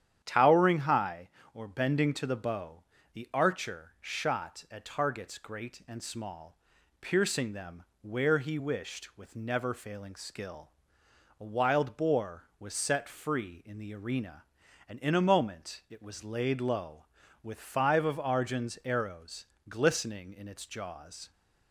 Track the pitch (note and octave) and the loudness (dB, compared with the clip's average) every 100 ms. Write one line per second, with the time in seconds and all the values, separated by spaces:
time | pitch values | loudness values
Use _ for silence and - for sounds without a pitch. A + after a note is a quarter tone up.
0 | _ _ - A#2+ C3+ E3 F3+ E3+ C#3+ C3+ | _ _ 2 8 10 10 8 4 4 2
1 | G2 E2+ F2 _ - A2+ G#2+ G2 C3 D3 | 2 -6 -14 _ -18 -12 -10 0 2 4
2 | D3 C#3 C3+ B2 A#2 G#2+ E2 E2 _ _ | 2 2 -2 -2 -2 -4 -6 -16 _ _
3 | _ A2 A#2+ C3 F3 F3+ - E2+ E2 _ | _ -16 -4 4 4 4 -8 -8 -14 _
4 | - - D#3 A2+ A2 - - G#2+ - - | -10 -4 0 -2 -4 -14 -14 -14 -8 0
5 | C#3+ A2 F#2+ - - G#2+ A#2+ - - A#2 | 0 -2 -12 -14 -12 -10 -10 -12 -12 -12
6 | - A#2 G#2+ E2+ E2 _ _ _ _ _ | -8 -8 -8 -10 -16 _ _ _ _ _
7 | - F3+ G3+ - A#2 G2+ F2+ E2+ - _ | 0 2 2 0 -2 -4 -10 -14 -20 _
8 | G#2+ A#2 C#3+ D#3 C3+ D3+ C#3 A#2 E2 - | -6 0 4 4 2 -4 -2 -4 -4 -12
9 | - - - A2+ A2+ B2 B2 A#2+ G#2+ G2+ | -16 -20 -14 -10 -2 0 0 -4 -8 -12
10 | G2 F#2+ - - G2 D#2 D2+ _ _ _ | -12 -12 -12 -10 -10 -10 -16 _ _ _
11 | _ _ _ _ G#2+ A2+ B2 C#3+ C3+ G#2+ | _ _ _ _ -6 2 4 4 2 0
12 | D#3+ C#3 G2 E2+ _ _ G2+ - - C#3+ | 2 4 2 -12 _ _ -8 -4 0 0
13 | - - - C#3+ G2 E2+ G#2 G#2 G#2 G#2 | 0 -8 -2 -2 -2 -12 -14 -12 -10 -8
14 | G#2+ C3 G2 D2+ _ _ - - - A2+ | -2 -2 -4 -12 _ _ -20 -20 -18 -4
15 | C#3+ F3 F#3 F#3+ A2+ E2+ - - _ A2+ | 0 2 6 6 4 -4 -14 -16 _ -16
16 | G#2 G#2 G#2+ A#2 B2 C3 B2 A2+ E2+ D#2 | -14 -12 -6 -2 0 2 0 0 -4 -16
17 | _ _ - _ A2 A2 - C#3 C3+ D#3+ | _ _ -20 _ -12 -12 -4 2 4 4
18 | D#3 D3 C#3 B2+ A#2+ B2+ A#2 - C3 B2 | 2 -2 0 2 2 -2 -4 -6 -2 0
19 | G#2+ E2+ E2 - - _ - A2 D3+ D#3+ | 0 -8 -16 -16 -18 _ -12 4 4 4
20 | A2+ G2+ F2+ G2 G2+ G2 - A2+ F#2 D#2 | -4 -8 -12 -14 -14 -12 -12 -10 -8 -10
21 | - - - _ _ _ _ | -14 -16 -18 _ _ _ _